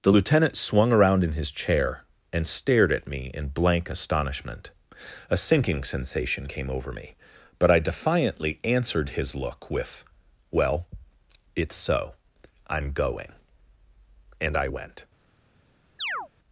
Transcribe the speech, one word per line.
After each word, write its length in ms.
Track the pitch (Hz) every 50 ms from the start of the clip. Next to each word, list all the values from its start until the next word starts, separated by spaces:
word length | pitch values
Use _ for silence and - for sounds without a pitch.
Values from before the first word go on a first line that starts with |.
| -
The 80 | 98
Lieutenant 460 | 101 101 95 - 151 156 160 143 -
swung 380 | - - - - 104 110 123 120
around 320 | 107 98 95 98 95 90
in 80 | 80 76
his 180 | 80 71 -
chair, 540 | - - - - 85 73 67 64 64 - _ _ _ _ _ _
and 160 | - 85 80
stared 460 | - - - - - 127 117 101 78 73
at 140 | - -
me 240 | - 73 65 64 65 -
in 140 | 71 76 69
blank 400 | 69 85 85 90 87 85 82 -
astonishment. 800 | 78 - - - 85 78 73 67 69 - - 57 57 - - - _ _ _ _ - - - - - - - _
A 80 | -
sinking 460 | 95 - - 165 151 - - 80 69 -
sensation 640 | - - 69 64 - - 78 64 62 - - 67
came 240 | 67 - 71 65 65
over 240 | 65 65 65 65 60
me, 220 | - - - - _ _ - - - - _ _
but 140 | _ 90 87
I 80 | 87 82
defiantly 800 | 80 85 80 - - 156 170 175 143 110 - - 78 78 76 _ -
answered 480 | - 120 127 120 - - 85 73 69
his 240 | - - 78 - -
look 360 | 69 64 62 - _ - -
with, 320 | 76 65 64 - - - - _ _ _ _ _ _ _ _ _
"Well, 340 | - 82 73 67 73 82 87 _ - - - _ _ _ _ _ - _ _ _ _
it's 200 | 85 82 80 -
so. 380 | - - - 76 - - - - _ _ _ _ _ - _ _ _ _
I'm 240 | - 78 78 73 69
going." 420 | 67 - 71 65 57 50 50 - - _ _ _ _ _ _ _ _ _ _ _ _ _ _ _ _ _ _ _ - _
And 160 | 80 73 71
I 120 | 73 69
went. 380 | 67 65 64 - 87 _ - - _ _ _ _ _ _ _ _ _ _ _ _ _ _ _ _ _ _ - - - - - - - _ _ _ _